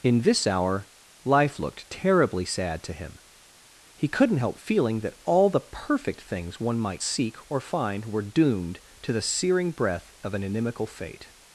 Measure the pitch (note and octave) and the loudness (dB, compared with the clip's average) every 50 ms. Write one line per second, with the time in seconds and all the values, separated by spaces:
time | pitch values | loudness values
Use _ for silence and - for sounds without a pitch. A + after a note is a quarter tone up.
0 | - B2+ A#2+ A#2 A#2 G3 A#3+ - - G#2+ F#2+ F#2 F2+ F#2 F#2+ G2 G2+ - - - | 4 4 4 6 6 4 4 4 2 2 2 2 2 2 0 -2 -4 -10 -20 -20
1 | - - - - - B2+ C#3 C#3 D3 C#3+ - - - - - - - - - - | -20 -20 -20 -8 0 4 4 4 4 2 0 -4 -6 -6 -6 -10 -16 -14 -12 -2
2 | - F#3+ F#3+ F3+ D3 A2 - F#2 F2+ - - - F#2 F2 D#2+ E2 - - F2+ - | 2 4 4 4 4 4 2 -4 -4 -4 -4 -4 -2 -4 -4 -6 -8 -10 -10 -10
3 | - - - - - - - - - - - - - - - - - - - - | -12 -14 -14 -20 -20 -20 -20 -20 -20 -20 -20 -20 -20 -20 -20 -20 -20 -20 -6 -4
4 | - D3 - - C4+ A#3+ G#3 C3+ B2 G2+ - - - - G#3+ G#3 C#3 A2+ A2+ A2 | -4 -2 2 2 2 4 4 2 0 0 -2 -6 -4 0 2 2 2 2 0 -2
5 | G#2+ F#2+ - - - - E3+ F3+ G3 G3+ F#3 C3+ - - - - - - D4 C4+ | -4 -6 -8 -6 -2 2 4 4 4 4 2 0 -2 -2 -14 -14 -2 -2 -2 0
6 | - - F#2 - - - G#2+ F#2 E2+ F2 - - A2 A#2 A#2 A#2 A2 G2+ F#2 - | 0 -4 -6 -6 -8 -8 -6 -6 -6 -8 -8 -4 -2 -2 0 0 -2 -4 -4 -4
7 | - - - - A#2 A2 - - - - D3 C3+ - - - E3+ B2+ G#2 G2 G2+ | -6 -4 -2 -2 -2 -4 -4 -10 -10 -6 -6 -6 -4 -2 -2 -2 0 -2 -2 -4
8 | G#2+ A2+ G#2 G#2+ G#2 G2+ - D#3+ D#3+ C#3+ A#2 F#2+ F2 E2+ F2+ - - - - - | -6 -4 -4 -4 -4 0 2 4 4 4 4 0 -2 -6 -8 -10 -16 -20 -20 -12
9 | - - A#2+ A2 - - - - - F3+ F#3 F3+ F3+ F3 D#3 - A#2+ G2 F2 E2+ | -6 -4 -4 -2 -2 -2 -4 -2 0 2 2 2 0 -2 -2 0 0 0 0 -2
10 | - - - - - G2+ G2 G2 G2 F#2+ G2+ A2+ A#2 A#2 A#2 - G#2+ - - - | -6 -14 -20 -12 -10 -6 -6 -4 -4 -2 -2 -2 -2 -2 -2 -4 -8 -8 -6 -12
11 | - - - - - - - - - - | -12 -12 -12 -16 -20 -20 -20 -20 -20 -20